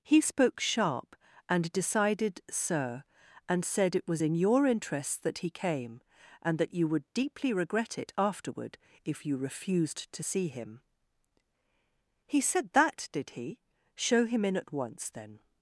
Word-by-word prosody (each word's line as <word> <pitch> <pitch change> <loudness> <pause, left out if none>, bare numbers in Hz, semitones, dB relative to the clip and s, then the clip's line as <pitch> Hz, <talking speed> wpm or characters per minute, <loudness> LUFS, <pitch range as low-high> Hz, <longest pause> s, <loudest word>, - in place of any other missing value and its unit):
He 310 +1 +7
spoke 265 -4 +3
sharp - - 0 0.3
and 170 -2 +1
decided, 205 +2 +1
sir, 135 -7 -1 0.4
and 180 -1 +1
said 190 -2 +2
it 185 - -1
was 165 -2 0
in 155 +1 +2
your 230 +11 +5
interests 210 - 0
that 160 - -4
he 175 - -3
came, 135 -10 -4 0.4
and 165 -1 0
that 165 +2 0
you 170 -2 +2
would 155 -2 -2
deeply 270 +1 -1
regret 210 +4 -1
it - - -7
afterward 200 -1 -2 0.3
if 155 0 -6
you 145 -2 0
refused 155 +5 -2
to 160 - -8
see 185 +2 -1
him." 115 -3 -12 1.4
"He 290 - +3
said 360 +8 +2
that, 290 +4 +5
did - - -5
he? - - -10 0.3
Show 235 -1 +4
him 230 -2 0
in 195 -1 +1
at 175 - -5
once, 130 -6 -5
then." 105 -2 -16
180 Hz, 160 wpm, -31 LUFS, 150-215 Hz, 1.4 s, He